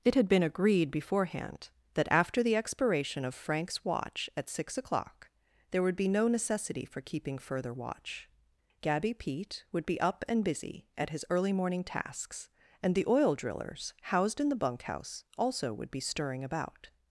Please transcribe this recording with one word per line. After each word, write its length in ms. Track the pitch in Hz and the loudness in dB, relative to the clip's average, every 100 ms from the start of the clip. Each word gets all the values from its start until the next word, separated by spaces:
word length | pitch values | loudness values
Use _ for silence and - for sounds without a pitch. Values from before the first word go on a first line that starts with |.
It 120 | 247 | 6
had 120 | 262 196 | 6 6
been 160 | 190 | 6
agreed 460 | 165 - 202 196 151 | 6 4 6 6 4
beforehand 800 | 151 - 196 180 - - - - _ _ | 0 0 0 0 -4 -8 -10 -18 _ _
that 140 | - - | 0 4
after 320 | 156 175 - | 4 4 2
the 140 | 233 | 4
expiration 680 | 220 220 - 254 160 139 - | 2 0 0 2 2 0 -4
of 120 | 127 | -4
Frank's 500 | - - 156 175 - | -6 -2 -2 -2 -4
watch 460 | 185 - - - - | -2 -2 -4 -8 -6
at 140 | - - | -6 -6
six 260 | - 156 | -6 -4
o'clock 540 | - 254 131 - _ - _ _ _ _ | -6 -2 -2 -2 _ -20 _ _ _ _
there 140 | 185 | 2
would 120 | 185 | 2
be 120 | 180 190 | 2 2
no 200 | 202 233 | 2 2
necessity 580 | 233 - 214 - 127 | 2 0 -4 -4 -6
for 160 | 131 139 | -6 -10
keeping 360 | - 156 - 135 | -6 -6 -4 -8
further 340 | - 131 123 | -4 -6 -4
watch. 560 | 123 120 - - - - _ _ _ _ _ | -8 -8 -8 -10 -14 -16 _ _ _ _ _
Gabby 320 | 156 151 214 | 0 2 0
Pete 500 | 233 - 139 208 - - | -2 -6 -6 -8 -12 -4
would 140 | 170 | -4
be 160 | 160 170 | -2 0
up 240 | 175 - - | 0 0 0
and 160 | 233 | 2
busy 440 | 190 147 - - _ - | 2 -2 -6 -12 _ -6
at 140 | 147 | -6
his 120 | 156 - | -6 -2
early 240 | 180 196 | 0 2
morning 300 | 190 180 180 | 0 0 -2
tasks, 680 | 180 - - - - - - _ _ _ | -4 -6 -6 -10 -12 -12 -16 _ _ _
and 120 | 180 | 2
the 100 | 185 - | 2 4
oil 280 | 254 262 | 4 4
drillers 580 | 143 117 82 - - - - | 2 -4 -4 -6 -8 -12 -12
housed 400 | - 180 202 - | -2 2 2 2
in 80 | 294 | 0
the 60 | |
bunkhouse 680 | 254 131 123 - 78 - - _ - | 2 0 -2 -6 -8 -8 -14 _ -2
also 340 | 247 254 127 | -2 0 -4
would 200 | 110 127 | -4 -6
be 80 | 139 | -6
stirring 440 | - - 143 131 | -4 -4 -4 -4
about. 460 | 135 160 - _ - _ _ | -4 -4 -6 _ -20 _ _